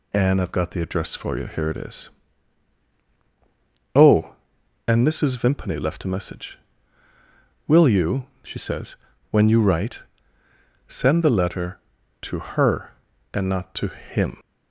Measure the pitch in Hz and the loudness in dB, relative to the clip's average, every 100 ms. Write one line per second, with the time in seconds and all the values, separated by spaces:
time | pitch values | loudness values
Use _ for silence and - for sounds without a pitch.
0 | _ 101 95 95 90 95 87 87 82 85 | _ 0 2 2 0 -2 -2 -4 -4 -4
1 | 80 - - 64 65 - 78 55 50 - | -4 -6 -6 -4 -6 -4 -4 -4 -10 -12
2 | - _ _ _ _ _ _ _ _ _ | -14 _ _ _ _ _ _ _ _ _
3 | _ _ _ _ _ _ _ _ _ 139 | _ _ _ _ _ _ _ _ _ 6
4 | 151 92 - _ _ _ _ _ - 117 | 8 6 0 _ _ _ _ _ 0 2
5 | 131 - 143 127 123 - 101 80 82 - | 2 0 -2 0 0 0 -4 -4 -4 -4
6 | 95 92 - - - - _ _ _ _ | -6 -6 -8 -14 -16 -18 _ _ _ _
7 | _ _ _ _ _ _ - 160 151 98 | _ _ _ _ _ _ 2 4 6 4
8 | 82 131 - _ - - - 78 - - | 2 -2 -6 _ -14 -10 -6 -6 -8 -18
9 | _ _ _ 107 107 113 104 82 98 - | _ _ _ 2 4 4 4 2 -2 -8
10 | - _ _ _ _ _ _ _ _ - | -16 _ _ _ _ _ _ _ _ -2
11 | 131 165 160 107 90 92 87 - _ _ | 2 2 2 2 0 -2 -6 -8 _ _
12 | _ _ - 82 - - 135 85 - _ | _ _ -8 -8 -6 0 0 0 -6 _
13 | _ _ _ 101 95 95 - - - - | _ _ _ -4 -2 -4 -6 -6 -6 -8
14 | - - 82 - _ _ _ | -8 -4 -4 -6 _ _ _